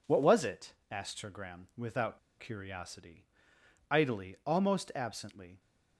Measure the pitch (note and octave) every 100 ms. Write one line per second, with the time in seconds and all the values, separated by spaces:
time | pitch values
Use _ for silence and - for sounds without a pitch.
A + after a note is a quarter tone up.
0 | - D3 D3 A3+ G2+ F2 - _ _ G#2
1 | F#2+ - G#2+ F#2+ F#2 F2 F#2 - A#2+ B2+
2 | A2 - _ _ - G#2+ F#2+ F#2 F2 -
3 | F2 D#2+ _ _ _ _ - _ _ D3
4 | C#3+ G#2+ F#2+ F#2+ - E3+ G3 F#3+ - C#3+
5 | A#2+ - G#2 F#2+ F2+ F2+ _ _ _